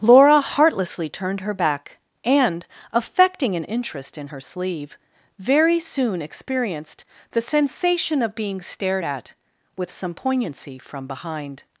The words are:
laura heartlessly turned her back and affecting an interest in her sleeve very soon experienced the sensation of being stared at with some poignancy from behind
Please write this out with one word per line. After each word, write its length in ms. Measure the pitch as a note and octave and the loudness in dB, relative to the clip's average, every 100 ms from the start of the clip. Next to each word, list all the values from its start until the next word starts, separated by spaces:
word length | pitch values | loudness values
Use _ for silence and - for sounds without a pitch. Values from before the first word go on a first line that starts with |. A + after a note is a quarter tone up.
laura 400 | G#3+ B3+ C#4 D4 | 10 10 10 6
heartlessly 680 | C#4 - D#4 G#3 F3+ - D#3 | 4 2 2 2 -4 -4 -6
turned 340 | - F#3+ G3 | -4 -4 -4
her 120 | G3 | -6
back 460 | F#3+ E3 C#3+ - - _ _ | 0 0 0 -8 -20 _ _
and 420 | A#3+ C#4+ A#3 E3+ - - - | 0 2 2 -2 -10 -20 -4
affecting 640 | A#3+ - - F#4 - A#3 | -4 -2 2 2 2 -2
an 80 | F3 | -2
interest 520 | D#3+ A#3 A#3 C#3+ C3+ - | -2 -4 -4 -8 -10 -12
in 120 | C#3+ | -10
her 120 | C#3+ | -12
sleeve 580 | - F3+ F#3 E3 D3 - _ _ _ - | -12 -6 -4 -4 -8 -14 _ _ _ -10
very 400 | F#3+ C#4+ D#4+ E4+ | 0 4 4 2
soon 420 | - - B3 F3+ | -2 -2 -2 -2
experienced 840 | D3+ - - C4 A#3 D#3 D#3+ - - - _ | -6 -12 -6 -2 -2 -4 -10 -18 -20 -20 _
the 80 | A#3 | -6
sensation 800 | - D4+ C#4+ - F4 F4 - D4 | 0 0 0 0 0 0 0 0
of 120 | A3+ | -2
being 260 | G3 G#3 F#3+ | -2 -4 -6
stared 440 | F3 - F#3+ F#3+ | -8 -4 -2 -2
at 300 | D#3+ C3+ - _ _ _ _ | -2 -6 -8 _ _ _ _
with 160 | - F3+ | -8 -8
some 220 | - F3+ | -6 -8
poignancy 680 | E3+ C4 C4 G#3 C#3 - C3 | -4 -2 -2 -2 -8 -14 -14
from 280 | - C#3 C3+ | -12 -10 -8
behind 560 | C3+ E3+ D#3 C#3+ C3+ _ _ | -8 -6 -6 -8 -12 _ _